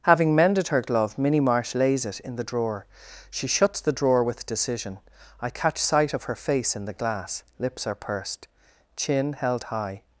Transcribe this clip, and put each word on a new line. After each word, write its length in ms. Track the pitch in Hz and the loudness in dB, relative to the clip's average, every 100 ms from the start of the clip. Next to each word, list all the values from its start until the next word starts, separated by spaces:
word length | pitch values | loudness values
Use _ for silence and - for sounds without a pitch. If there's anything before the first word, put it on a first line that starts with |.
Having 300 | - 165 160 | 6 6 6
mended 360 | 156 180 196 170 | 6 6 4 2
her 120 | 139 | 0
glove, 360 | 117 117 107 - | 2 2 2 0
Minnie 220 | 139 151 | 2 2
Marsh 360 | 131 120 117 | 4 2 0
lays 300 | 127 131 135 | 0 2 2
it 140 | 117 - | -2 -8
in 140 | - | -10
the 80 | 120 | -8
drawer. 440 | 113 120 113 101 - - - - - | -4 -2 -2 -4 -8 -20 -20 -20 -14
She 180 | - 131 | -8 -4
shuts 340 | - 202 - | 2 2 2
the 120 | - | -4
drawer 300 | 135 139 127 | 0 2 4
with 240 | 120 117 - | 2 -2 -8
decision. 520 | 113 - 120 104 95 _ - - - | -4 -4 -4 -6 -10 _ -20 -20 -10
I 100 | 123 | -10
catch 280 | - 165 - | -2 -2 0
sight 340 | - 151 151 | 0 2 2
of 100 | 131 | -2
her 120 | - | -6
face 400 | - - 139 117 | -6 -2 -2 -2
in 100 | 104 | -6
the 80 | 104 | -8
glass. 500 | 95 117 104 90 - _ - | -4 -4 -4 -8 -12 _ -6
Lips 260 | 127 - | -6 -4
are 100 | - | -6
pursed. 520 | 101 - 101 98 - - _ _ _ _ | -6 -6 -6 -6 -14 -18 _ _ _ _
Chin 380 | - - 135 143 | -8 -2 0 -2
held 320 | 143 127 123 | -2 -2 -2
high. 360 | - 113 101 95 _ _ | -4 -6 -6 -8 _ _